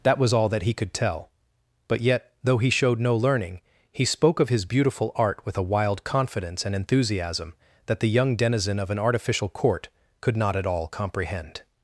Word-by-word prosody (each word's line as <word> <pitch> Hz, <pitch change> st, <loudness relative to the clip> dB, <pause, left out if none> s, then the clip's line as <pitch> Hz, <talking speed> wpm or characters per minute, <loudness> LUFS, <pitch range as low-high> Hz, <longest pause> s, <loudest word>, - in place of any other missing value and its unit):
That 135 Hz, 0 st, +5 dB
was 125 Hz, -3 st, +3 dB
all 110 Hz, -2 st, +4 dB
that 110 Hz, -1 st, -2 dB
he 115 Hz, -, +1 dB
could 105 Hz, -5 st, -6 dB
tell; -, -, -2 dB, 0.6 s
but 115 Hz, +1 st, 0 dB
yet, 125 Hz, 0 st, +1 dB
though 130 Hz, 0 st, +4 dB
he 125 Hz, +2 st, +2 dB
showed 120 Hz, -2 st, +3 dB
no 120 Hz, 0 st, +2 dB
learning, 110 Hz, -7 st, 0 dB, 0.3 s
he -, -, -1 dB
spoke 155 Hz, +7 st, +3 dB
of 150 Hz, -5 st, +3 dB
his 120 Hz, -6 st, +1 dB
beautiful 125 Hz, +1 st, 0 dB
art 110 Hz, -4 st, 0 dB
with 100 Hz, -2 st, -7 dB
a 95 Hz, -2 st, -1 dB
wild 105 Hz, -1 st, 0 dB
confidence 105 Hz, -10 st, -2 dB
and 100 Hz, -, -4 dB
enthusiasm 95 Hz, -6 st, -1 dB, 0.3 s
that -, -, -1 dB
the 115 Hz, -, +2 dB
young 125 Hz, +1 st, +2 dB
denizen 105 Hz, -4 st, +1 dB
of 100 Hz, 0 st, -5 dB
an 105 Hz, 0 st, -2 dB
artificial 120 Hz, 0 st, 0 dB
court -, -, -1 dB, 0.3 s
could 120 Hz, -3 st, 0 dB
not 100 Hz, -3 st, +1 dB
at 95 Hz, 0 st, -2 dB
all 85 Hz, -3 st, -2 dB
comprehend. 100 Hz, +2 st, -6 dB
110 Hz, 200 wpm, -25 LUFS, 100-125 Hz, 0.6 s, That